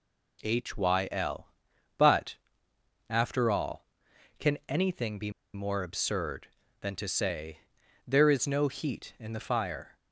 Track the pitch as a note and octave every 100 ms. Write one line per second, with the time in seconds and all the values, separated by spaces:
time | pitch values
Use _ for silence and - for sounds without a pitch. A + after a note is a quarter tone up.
0 | _ _ _ _ G#2+ A#2+ - - F#2 F#2
1 | G2 F#2+ D#2+ C#2+ - _ _ _ _ -
2 | D3 F#2+ - - _ _ _ _ _ _
3 | _ A2+ A#2+ - A#2 G2 D2+ - _ _
4 | _ _ - _ D3+ D3 - D3 F#3 -
5 | A2+ G#2 G#2+ - _ G2 G2 G2+ F2+ -
6 | - G2+ D#2+ C#2+ - _ _ _ G2+ G2+
7 | G2 - G2 E2 D#2+ D#2 _ _ _ _
8 | - C3+ D3+ C#3 - C#3+ C#3+ - D3+ G#2+
9 | - - A2 A2+ - A#2+ F#2+ D2 - _
10 | _